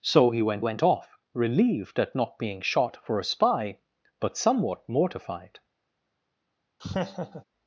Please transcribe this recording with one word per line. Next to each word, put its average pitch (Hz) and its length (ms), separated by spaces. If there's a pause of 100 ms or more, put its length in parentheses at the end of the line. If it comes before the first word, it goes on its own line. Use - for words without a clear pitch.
So 123 300
he 113 100
went 107 240
went 110 220
off, - 340 (200)
relieved 120 640
at 113 160
not 123 240
being 98 220
shot 123 420
for 107 160
a 92 60
spy, 127 520 (420)
but - 180
somewhat 190 520
mortified. 95 720 (2000)